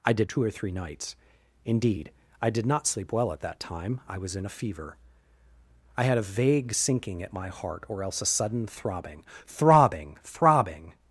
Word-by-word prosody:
I 115 Hz, -, +4 dB
did 110 Hz, -1 st, 0 dB
two 145 Hz, +3 st, -2 dB
or 110 Hz, -, -1 dB
three 100 Hz, -2 st, -7 dB
nights. 90 Hz, -5 st, -8 dB, 0.5 s
Indeed, 115 Hz, -7 st, 0 dB, 0.3 s
I 115 Hz, -, +3 dB
did 115 Hz, +1 st, -2 dB
not 150 Hz, +2 st, +1 dB
sleep 100 Hz, -6 st, 0 dB
well 120 Hz, +1 st, +1 dB
at -, -, -10 dB
that -, -, -8 dB
time, 100 Hz, +10 st, -6 dB
I 95 Hz, -, -9 dB
was 95 Hz, 0 st, -7 dB
in 95 Hz, 0 st, -6 dB
a -, -, -8 dB
fever; 85 Hz, -, -9 dB, 1.0 s
I -, -, +1 dB
had 125 Hz, -1 st, +4 dB
a -, -, +1 dB
vague 120 Hz, +4 st, +1 dB
sinking 110 Hz, -7 st, 0 dB
at -, -, -11 dB
my 95 Hz, -1 st, -8 dB
heart 95 Hz, +1 st, -9 dB
or 100 Hz, -3 st, -6 dB
else 95 Hz, -1 st, -4 dB
a -, -, -5 dB
sudden 115 Hz, +1 st, +1 dB
throbbing, 100 Hz, -, -9 dB, 0.2 s
throbbing, 125 Hz, -, +6 dB
throbbing! 85 Hz, -, +3 dB
110 Hz, 190 wpm, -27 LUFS, 95-120 Hz, 1.0 s, throbbing